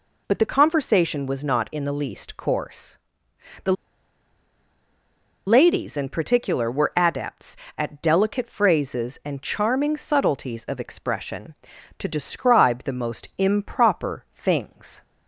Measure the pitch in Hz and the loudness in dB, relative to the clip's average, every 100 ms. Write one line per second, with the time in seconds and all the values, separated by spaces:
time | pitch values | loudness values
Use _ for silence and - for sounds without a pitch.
0 | _ _ _ 202 214 - 311 311 - 196 | _ _ _ -2 0 4 4 4 4 4
1 | 165 143 135 135 147 123 107 151 143 143 | 2 -2 -4 -4 0 0 0 -4 -4 -4
2 | 143 98 - - - 110 - - - - | -4 -6 -8 -6 -2 -2 -2 -10 -10 -14
3 | _ _ _ _ - - - 185 _ _ | _ _ _ _ -20 -8 -4 -4 _ _
4 | _ _ _ _ _ _ _ _ _ _ | _ _ _ _ _ _ _ _ _ _
5 | _ _ _ _ - 233 339 185 101 147 | _ _ _ _ 4 6 6 4 -2 -4
6 | 135 - 147 240 220 147 117 135 151 - | -4 -4 0 0 2 0 0 0 0 2
7 | 175 139 107 _ - - - - 151 147 | 2 0 -8 _ -8 -8 -14 -6 -6 -2
8 | 156 165 208 - 247 - 202 160 139 123 | 2 2 2 -2 -6 0 2 4 0 -4
9 | 120 - 147 139 - - 214 262 294 302 | -4 -6 -8 -8 -6 -2 0 0 0 -2
10 | - 294 196 139 131 117 - 131 117 - | 0 2 2 0 -4 -6 -6 -6 -6 -4
11 | - 107 - 98 107 - - - - - | -2 -4 -4 -8 -10 -18 -20 -20 -20 -8
12 | 175 151 - - 247 226 131 123 - 127 | -4 -2 -2 0 4 6 4 2 -4 -4
13 | 117 117 - - 190 208 - - 233 - | -2 -4 -8 -2 0 0 -2 2 2 2
14 | 104 82 _ _ - 160 104 _ - - | -4 -6 _ _ 0 0 -2 _ -8 -8
15 | _ _ | _ _